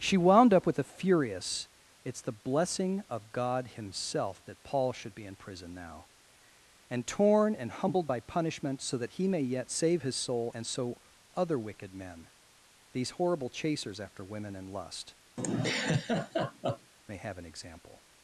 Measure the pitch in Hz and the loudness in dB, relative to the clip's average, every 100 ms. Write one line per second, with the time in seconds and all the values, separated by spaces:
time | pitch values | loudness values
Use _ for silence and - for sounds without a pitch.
0 | - 190 175 202 247 185 - 147 131 - | 4 6 10 10 12 10 6 2 -2 -2
1 | 185 175 123 92 - - - - - - | 4 4 4 -2 -4 -6 -8 -16 -20 -10
2 | - - - 107 131 139 180 - 185 196 | -10 -6 -8 -6 0 2 2 0 -2 -2
3 | - 117 110 123 123 127 123 - 104 92 | -4 -8 -6 -4 0 -2 -4 -10 -8 -6
4 | - 160 107 92 - 95 - 139 127 120 | -4 -2 -4 -6 -16 -18 -4 0 0 -2
5 | 117 101 101 98 - 90 87 90 85 80 | -12 -12 -14 -14 -12 -12 -12 -14 -14 -16
6 | - - - - - - - - - 123 | -20 -20 -20 -20 -20 -20 -20 -20 -8 -6
7 | 120 - 208 214 214 214 117 - 180 185 | -6 4 6 6 4 0 -6 -2 0 0
8 | 156 120 - - 160 - 143 135 - 123 | 0 -4 -2 -2 -2 -2 -4 -4 -4 -4
9 | 117 - 190 180 127 127 123 - 165 170 | -4 -2 0 2 0 -2 -4 0 2 2
10 | 135 - - 120 117 117 113 - 123 113 | 0 -4 -2 -2 -2 -6 -6 -4 -4 -6
11 | - - - - 180 143 107 - 98 95 | -14 -20 -10 -4 0 0 -4 -10 -12 -10
12 | 92 85 82 - - - - - - 127 | -10 -12 -18 -20 -20 -20 -20 -20 -8 -4
13 | 123 - 175 170 123 - 156 147 117 98 | -4 0 0 0 -4 -4 -2 -2 -6 -8
14 | 95 - 95 107 104 98 95 98 85 - | -10 -12 -10 -8 -8 -10 -8 -10 -10 -12
15 | - - - - - - - - - - | -14 -20 -18 -8 -4 -2 -2 -2 0 0
16 | - 170 - - - - - - - - | 0 -2 -2 -4 -4 -4 -6 -6 -12 -20
17 | - 98 110 90 85 - 90 78 - - | -14 -10 -8 -10 -12 -14 -16 -18 -20 -20
18 | - - | -20 -20